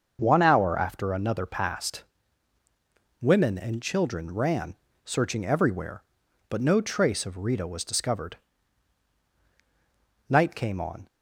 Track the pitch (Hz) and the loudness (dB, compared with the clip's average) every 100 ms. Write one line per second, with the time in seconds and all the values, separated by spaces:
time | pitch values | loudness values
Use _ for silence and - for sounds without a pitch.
0 | _ - 117 156 165 135 92 90 92 - | _ -2 4 6 8 6 4 0 -2 -2
1 | 98 92 104 104 87 - 92 - - - | -4 0 -2 -2 -4 -4 -4 -4 -8 -10
2 | _ _ _ _ _ _ _ _ _ _ | _ _ _ _ _ _ _ _ _ _
3 | _ _ 123 202 135 92 113 113 - 196 | _ _ 2 4 4 0 -4 -4 -2 0
4 | 165 87 82 95 143 147 80 - _ _ | 0 -2 -6 -2 0 0 -4 -12 _ _
5 | - - 104 113 95 151 156 90 82 98 | -6 -2 0 -2 0 2 2 0 -8 -12
6 | _ _ _ _ _ 110 131 208 214 - | _ _ _ _ _ -2 2 2 0 0
7 | 175 101 98 90 104 120 87 85 - - | 2 0 -6 -6 -4 -2 -4 -8 -6 -4
8 | - 104 78 - _ _ _ _ _ _ | -2 -4 -6 -12 _ _ _ _ _ _
9 | _ _ _ _ _ _ _ _ _ _ | _ _ _ _ _ _ _ _ _ _
10 | _ _ _ 135 165 - 113 95 82 87 | _ _ _ 4 4 -2 -6 -4 -6 -10
11 | 101 _ | -18 _